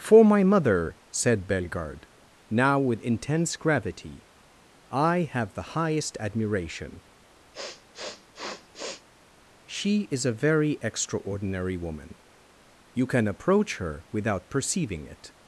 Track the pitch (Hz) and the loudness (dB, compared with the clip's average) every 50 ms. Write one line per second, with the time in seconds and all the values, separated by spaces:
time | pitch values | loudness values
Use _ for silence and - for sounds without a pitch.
0 | - - 214 226 226 208 208 202 190 185 208 202 147 123 98 87 82 78 - - | 6 10 10 10 10 10 8 6 6 6 6 6 6 4 2 2 2 -2 -6 -10
1 | _ _ - - - 123 117 104 87 95 98 92 90 85 - 90 80 73 67 - | _ _ -6 0 2 2 2 2 0 -2 -2 -2 -2 -4 -6 -6 -6 -8 -10 -14
2 | - - - - - - - _ - - 110 117 131 139 143 139 139 123 117 104 | -18 -20 -20 -20 -20 -20 -20 _ -10 -2 0 2 2 4 2 2 2 0 -2 -2
3 | - 123 117 110 - - 151 165 170 160 - - - 160 151 127 104 95 - - | -2 -2 -2 -2 -2 -2 0 0 0 -2 -4 -2 0 0 0 0 0 -4 -8 -8
4 | - 78 69 65 - - - - - - - - - - - - - - - 131 | -14 -16 -16 -16 -20 -20 -20 -20 -20 -20 -20 -20 -20 -20 -20 -20 -16 -6 -2 0
5 | 151 165 175 180 170 139 - 127 113 98 - - 92 - - 156 165 160 156 156 | 2 2 2 0 0 0 -2 -2 -2 -2 -6 -12 -12 -6 -4 -2 -2 0 0 -2
6 | 147 - - - 107 104 - 110 110 104 107 95 85 78 - - 80 69 - 87 | -2 -4 -8 -6 -8 -4 -2 -2 0 0 0 -2 -4 -6 -10 -10 -12 -12 -14 -18
7 | - - - - - - - - - - - - - - - - - - - - | -20 -20 -20 -20 -20 -20 -20 -20 -20 -20 -16 -14 -14 -14 -14 -18 -20 -20 -16 -14
8 | - - - - - - _ - - - - - - - - - - - - - | -14 -14 -14 -16 -20 -20 _ -12 -12 -12 -12 -12 -18 -20 -14 -12 -12 -12 -12 -14
9 | - - - - - - - - - - - - - - - - - 202 208 208 | -18 -20 -20 -20 -20 -20 -20 -20 -20 -20 -20 -20 -18 -12 -10 -4 0 0 0 0
10 | 196 - 147 127 127 127 113 110 147 151 160 156 151 151 143 - - 110 - - | 0 -2 -4 -2 -2 -2 -2 0 2 2 4 4 2 0 -2 -2 -4 -6 -4 -4
11 | - - - 104 - 98 101 98 104 95 95 92 92 92 92 87 85 82 78 73 | -6 -4 -4 -6 -4 -6 -6 -4 -4 -4 -4 -2 -4 -4 -4 -4 -6 -8 -8 -10
12 | 71 80 - - - - - - - - - - - - - - - _ - 120 | -12 -16 -20 -20 -20 -20 -20 -20 -20 -20 -20 -20 -20 -20 -20 -20 -20 _ -2 -2
13 | 127 - - 123 110 104 98 - - - 190 208 208 - - - 98 80 76 73 | -2 0 2 0 0 0 -2 -2 0 2 2 2 2 0 -4 -6 -6 -8 -8 -10
14 | - - - 107 101 110 101 92 - - - 139 - - - 196 165 110 90 78 | -12 -6 -6 -4 -2 -2 -2 -2 -4 -4 -4 -4 -2 -2 -4 -4 -4 -4 -6 -10
15 | 71 - - - - - - _ _ | -10 -14 -18 -18 -20 -20 -20 _ _